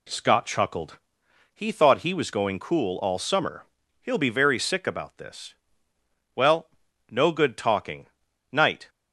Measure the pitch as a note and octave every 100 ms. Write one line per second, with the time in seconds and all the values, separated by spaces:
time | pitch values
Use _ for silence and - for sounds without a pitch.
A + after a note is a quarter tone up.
0 | - - - A2+ - - G2 - D#2 -
1 | _ _ _ _ _ _ G#3+ - D3+ G#2+
2 | E3+ F#3 A#2 G#2 G2+ F#2 - E3+ G2+ F2+
3 | G2 F#2 - F#3+ G2 D2+ _ _ _ _
4 | - A#3+ C3+ A2+ C#3+ A#2 - F#3 - F2
5 | D2 _ - - - _ _ _ _ _
6 | _ _ _ - C#3 D#3+ - _ _ _
7 | _ A2+ E3 D#3+ D3 G#2 A#2 G2+ - C#2+
8 | - _ _ _ _ C3+ D3 E2+ - _
9 | _